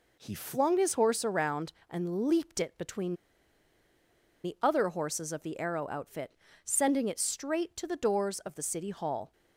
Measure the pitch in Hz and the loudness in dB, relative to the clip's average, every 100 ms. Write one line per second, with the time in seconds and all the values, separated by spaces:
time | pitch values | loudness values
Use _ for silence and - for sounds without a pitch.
0 | _ _ - 190 - 247 294 359 381 - | _ _ -10 -8 -4 2 4 4 4 4
1 | 220 233 226 185 151 147 165 _ _ 175 | 4 4 0 2 0 0 -4 _ _ -4
2 | 175 180 254 330 311 - 170 _ 175 - | -2 0 4 2 2 -4 -4 _ -8 -4
3 | 180 175 _ _ _ _ _ _ _ _ | -4 -4 _ _ _ _ _ _ _ _
4 | _ _ _ _ 175 - 262 302 190 170 | _ _ _ _ -10 2 2 4 2 0
5 | 151 - 156 160 160 - 170 165 147 147 | -2 -4 -6 -6 -6 -4 -2 -2 -4 -6
6 | - 156 131 _ - - - - 277 277 | -8 -10 -10 _ -20 -18 -2 2 4 4
7 | 226 170 - - 277 320 339 - 320 339 | 0 0 -4 -4 -2 -2 -2 -6 -6 0
8 | 220 202 196 196 190 151 - 170 190 196 | 2 2 0 -4 -10 -6 -4 -4 -6 -4
9 | 160 120 104 _ _ | -4 -4 -6 _ _